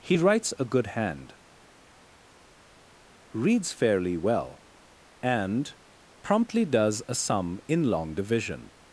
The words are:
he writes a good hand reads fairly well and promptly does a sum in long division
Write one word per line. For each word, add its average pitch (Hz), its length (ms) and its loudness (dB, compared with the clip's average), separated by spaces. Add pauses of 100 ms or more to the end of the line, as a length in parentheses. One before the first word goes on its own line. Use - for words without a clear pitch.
he 180 140 2
writes 196 400 2
a 135 80 0
good 120 220 0
hand 85 480 -4 (2000)
reads 180 400 0
fairly 92 440 2
well 82 460 -2 (560)
and 120 560 -2 (460)
promptly 226 420 2
does 110 440 2
a 123 80 -4
sum 92 520 -2
in 160 180 2
long 80 280 0
division 98 600 -4 (180)